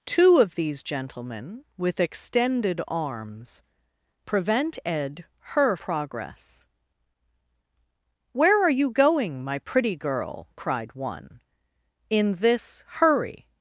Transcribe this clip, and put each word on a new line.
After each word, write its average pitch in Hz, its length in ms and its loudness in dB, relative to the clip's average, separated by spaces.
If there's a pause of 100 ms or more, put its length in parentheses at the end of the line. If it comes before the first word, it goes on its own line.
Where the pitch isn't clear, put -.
Two 349 340 8
of 196 160 4
these 151 280 -2
gentlemen, 131 800 -6 (140)
with 180 220 -2
extended 220 880 -2
arms, 117 720 -8 (640)
prevent 214 580 0
ed 151 420 -4 (300)
her 262 220 4
progress." 147 920 -8 (1700)
Where 381 320 4
are 339 60 4
you 269 200 0
going, 240 520 2
my 139 160 -4
pretty 220 380 0
girl," 127 580 -4
cried 120 400 -6
one, 127 480 -10 (680)
"in 208 280 0
this 226 500 -2
hurry? 277 600 0 (140)